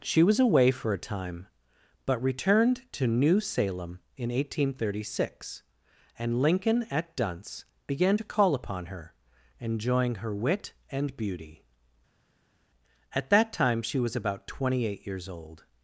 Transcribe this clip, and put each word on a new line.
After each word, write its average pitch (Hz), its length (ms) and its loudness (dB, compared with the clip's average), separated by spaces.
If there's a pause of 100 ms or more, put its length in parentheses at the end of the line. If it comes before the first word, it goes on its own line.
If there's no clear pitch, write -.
She - 200 4
was 208 160 4
away 151 320 6
for 120 220 -2
a 98 60 -2
time, 90 460 -6 (600)
but 123 160 0
returned 208 720 2
to 135 120 -2
New 135 340 4
Salem 90 600 -2 (180)
in 120 140 -4
eighteen 135 420 -2
thirty 107 520 -2
six, - 360 -14 (560)
and 117 240 -2
Lincoln 208 480 2
at - 260 -4
dunce 92 500 -6 (200)
began 180 320 2
to 208 80 -2
call 190 320 2
upon 92 300 -4
her, 85 280 -10 (460)
enjoying 120 580 0
her 107 160 -6
wit 127 380 -2 (180)
and 135 280 -6
beauty. 85 480 -6 (1500)
At 139 160 -4
that 214 240 4
time 117 300 2
she - 160 -2
was 120 160 0
about 104 320 -2
twenty 127 400 0
eight 101 180 -6
years 95 240 -6
old. 80 360 -12 (180)